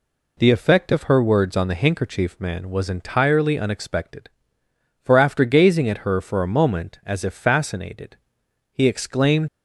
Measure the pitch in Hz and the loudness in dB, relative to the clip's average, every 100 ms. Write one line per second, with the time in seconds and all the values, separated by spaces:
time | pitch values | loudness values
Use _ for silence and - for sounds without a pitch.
0 | _ _ _ _ 120 117 - 175 - 170 | _ _ _ _ 2 2 2 0 2 -4
1 | - 135 113 107 95 - 92 85 139 170 | 2 0 2 2 0 -2 -2 0 -2 -2
2 | 117 - 90 _ 90 87 92 92 92 90 | -6 -4 -4 _ -8 -8 -6 -6 -4 -8
3 | - 127 139 151 151 151 104 104 - 87 | -4 -2 0 0 0 -4 -4 -6 -6 -8
4 | - - - _ _ _ _ _ _ _ | -8 -18 -20 _ _ _ _ _ _ _
5 | - 127 139 - 123 139 185 165 120 101 | 2 4 4 2 2 6 4 4 -2 -4
6 | 101 92 - 101 90 120 156 90 87 - | -2 -4 -2 -4 0 0 0 -2 -8 -14
7 | - 98 98 - 123 139 147 98 92 - | -10 -6 -6 -2 0 0 -2 -10 -12 -14
8 | - _ _ _ _ _ _ - 131 - | -18 _ _ _ _ _ _ 0 0 0
9 | - 127 139 156 156 _ | -8 0 0 0 -2 _